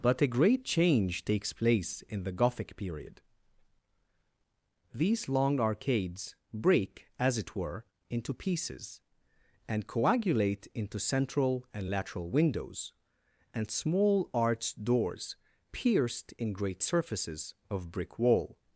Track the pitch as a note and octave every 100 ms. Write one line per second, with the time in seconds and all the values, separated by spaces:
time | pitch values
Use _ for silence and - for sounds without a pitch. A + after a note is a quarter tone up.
0 | A#2+ B2+ C#3 A#2+ F3+ B3+ - - F3 C3
1 | F#2 F2 - G#2+ - - A#2 A2+ F2 -
2 | - G#2 F#2 F2+ A#2+ - A2 - F#2+ D#2
3 | C2 - _ _ _ _ _ _ _ _
4 | _ _ _ _ _ _ _ _ _ A2+
5 | F3+ A3+ - C3+ C3+ C#3+ A2 G#2+ - A#2+
6 | F#2 F#2 - - _ G#2+ D#3+ D#3+ G2 -
7 | _ - C3 A#2+ - G2+ E2 F#2+ - _
8 | _ A#2+ A2+ C3 F#3+ F3 - C2 - -
9 | _ _ _ _ _ _ - G#2+ G2+ A#2
10 | C3+ B3 G#3 B2 G2+ G2+ - - G#2 G#2
11 | - C3+ C3+ - C3 B2+ - G#2+ F#2+ G2
12 | F#2+ F#2+ F2 B2+ E3 G2+ C2+ - - _
13 | _ _ _ _ _ A#2 G#2+ - D3+ F3+
14 | G#3 G3+ - A#2+ A#2 A#2 - - G#2 B2
15 | F#2+ F2 - - _ _ _ - B3 G3
16 | A#2+ - - - A2+ F#2+ G2+ F2+ - E3+
17 | D#3+ G#2 - D#2 - _ _ G2 F2 F#2
18 | E2+ - B2 G#2 D#2 - _